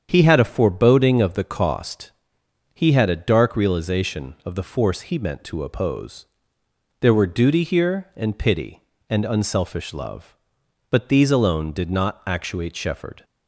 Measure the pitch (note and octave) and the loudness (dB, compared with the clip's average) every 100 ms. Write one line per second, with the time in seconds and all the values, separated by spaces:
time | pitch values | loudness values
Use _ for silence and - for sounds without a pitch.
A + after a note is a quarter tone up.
0 | _ F3+ D#3+ D#3 A2+ - A2 F#2 A#2+ C3+ | _ 4 6 6 2 2 0 4 4 6
1 | C3 B2+ F#2+ F#2 F#2+ - F2 G#1 - - | 4 2 0 -2 -8 -2 -2 -2 -10 -16
2 | - _ _ _ _ _ _ _ D#3+ C3+ | -20 _ _ _ _ _ _ _ 2 4
3 | G2+ E2 F2+ A2+ A#2 A2+ G2+ F2 E2 F#2 | 2 -2 2 2 2 2 0 0 -2 -4
4 | F#2+ E2 C2+ - - F2+ - - G#2+ F2+ | -4 -8 -12 -12 -10 -10 -6 -2 -2 -2
5 | - E3+ F#2 C#2 - D#2+ C2+ - F#2 A1+ | -6 -6 -6 -8 -10 -8 -8 -4 -4 -4
6 | G1+ - _ _ _ _ _ _ _ _ | -12 -18 _ _ _ _ _ _ _ _
7 | B2 G#2+ F#2+ F2+ B2 E3 E3 F3 F3 F#3+ | 2 4 2 2 2 2 0 0 0 -4
8 | F3+ - A2 G#2 A#2+ E2 A1+ - _ _ | -10 -6 -6 -2 0 -2 -4 -16 _ _
9 | _ G#2+ G#2 G#2+ G2+ G#2 F2+ E2 - D2 | _ -2 0 -2 -2 -2 -4 -8 -10 -12
10 | A1 G#1 - _ _ _ _ _ _ B2+ | -12 -14 -20 _ _ _ _ _ _ -2
11 | - C#3 C#3 C3+ G#2 D#2+ D#2 D2+ E2+ F#2 | 2 2 4 2 2 0 -4 -6 -4 -2
12 | F#2+ - - F2 - F#2 E2+ - E2 C#2+ | -2 -6 -6 -6 -6 -8 -8 -6 -6 -6
13 | - - _ _ | -12 -18 _ _